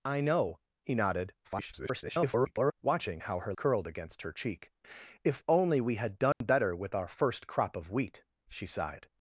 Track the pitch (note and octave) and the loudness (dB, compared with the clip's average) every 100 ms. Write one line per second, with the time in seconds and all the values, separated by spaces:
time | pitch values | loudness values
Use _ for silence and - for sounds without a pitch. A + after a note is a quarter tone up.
0 | C3+ C#3+ D3 E3 G2 - _ _ - A#2+ | -2 0 4 4 2 -4 _ _ -2 2
1 | G2+ F2 F#2 _ - G2 - - - - | 4 2 -4 _ -8 -6 -6 -8 -4 -4
2 | - E3 D3+ A#2 C3 - C3+ - C3 E3 | -2 0 2 4 2 2 0 2 0 0
3 | - E2 - F#2 G#2 F#2+ C#3 A2+ E2+ E2 | 0 -4 -4 -4 -4 -2 0 0 -2 -8
4 | D#2+ - E2+ - B2 E2+ - _ - - | -10 -10 -10 -6 -6 -6 -12 _ -20 -20
5 | - - E3 C3+ - E3+ F3+ D3 A#2+ A2 | -20 -2 -2 -2 2 4 4 2 2 0
6 | A#2 G2 C3+ - A2 C3 G2+ F2 G2 G2+ | -4 2 2 2 2 4 4 -2 -4 -4
7 | F2+ - C3+ - - - G#2 F#2 E2 A2+ | -4 0 0 0 -4 -2 -2 -4 -4 -4
8 | A#2+ - _ _ _ - F#2+ - D2+ C#2+ | -4 -8 _ _ _ -12 -8 -4 -6 -8
9 | - _ _ | -18 _ _